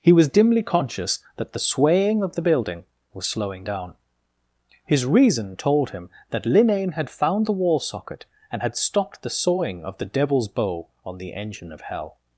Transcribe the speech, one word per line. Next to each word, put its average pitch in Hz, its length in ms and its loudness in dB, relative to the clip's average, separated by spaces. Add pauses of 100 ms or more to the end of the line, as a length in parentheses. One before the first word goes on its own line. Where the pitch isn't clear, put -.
He 175 100 8
was 165 160 6
dimly 226 340 4
conscious - 560 -2 (180)
that - 160 -8
the 110 60 -8
swaying 196 640 2
of 180 100 -6
the - 80 -4
building 117 440 0 (280)
was 92 140 -8
slowing 98 400 -6
down. 95 300 -6 (920)
His 135 180 2
reason 135 520 2
told 143 340 0
him 90 180 -12 (220)
that 113 160 -4
Linane 196 460 2
had 147 180 -6
found 202 360 0
the 202 120 -2
wall 175 220 2
socket - 440 -12 (260)
and 110 120 -4
had 120 140 -4
stopped - 460 -4
the 120 80 -6
sawing 117 540 -2
of 95 140 -8
the 101 80 -4
devil's 135 420 0
bow 92 400 -4 (160)
on 92 140 -10
the 92 160 -10
engine 101 380 -10
of 78 100 -16
hell. 80 360 -12 (200)